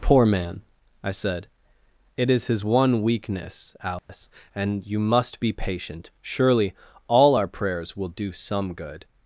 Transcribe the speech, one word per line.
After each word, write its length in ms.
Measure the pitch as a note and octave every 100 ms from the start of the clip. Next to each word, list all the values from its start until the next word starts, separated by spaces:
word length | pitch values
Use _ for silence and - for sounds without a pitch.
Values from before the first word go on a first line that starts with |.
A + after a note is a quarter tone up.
"Poor 240 | - C#3
man," 380 | A2+ G2 F2 F#2+ - _ _ _
I 80 | G2
said, 360 | F#2+ G2+ F2 - _ _ _ _ _ _ -
"it 140 | B2
is 160 | B2+ -
his 160 | A2+
one 400 | G#2 B2 C3 A#2
weakness, 720 | A2 A#2 - F#2 - - - -
Alice, 460 | F#2 F2+ - - - - -
and 320 | G2+ G2+ G2+ G2
you 100 | G#2
must 440 | G#2+ A#2+ A#2+ -
be 100 | A2+
patient. 600 | G#2+ - F2+ - E2 - _
Surely 520 | - - C3 B2 G2+ - - - -
all 260 | A#2+ C#3+
our 140 | B2 F#2+
prayers 500 | - G2+ F2+ E2 G#2
will 120 | F#2
do 220 | E2+ G2+
some 440 | F2+ - G2+ F#2+
good." 320 | E2+ D2+ D2+ - _